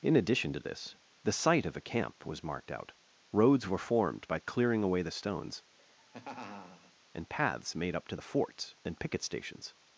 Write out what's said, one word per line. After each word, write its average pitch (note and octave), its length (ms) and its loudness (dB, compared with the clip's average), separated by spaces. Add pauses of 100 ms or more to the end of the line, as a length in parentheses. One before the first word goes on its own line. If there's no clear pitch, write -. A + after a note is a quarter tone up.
In D3 140 6
addition G2+ 380 4
to C#2+ 60 -4
this - 360 -10 (280)
the G#2+ 80 2
site D#3+ 360 2
of D2 100 -4
a - 60 -8
camp - 440 -4
was D#2 160 -8
marked C#2 300 -8
out, - 220 -10 (400)
roads A#2+ 340 6
were F2+ 180 -2
formed F2+ 440 2
by D#2+ 100 0
clearing A#2 440 2
away F#2 180 2
the D#2+ 100 -2
stones, - 500 -6 (1500)
and E2+ 140 -8
paths F2+ 480 -2
made E2+ 180 0
up - 140 -4
to A2+ 80 -4
the A2+ 80 -6
forts - 640 -4
and F2 140 -6
picket - 220 -4
stations. - 540 -8 (220)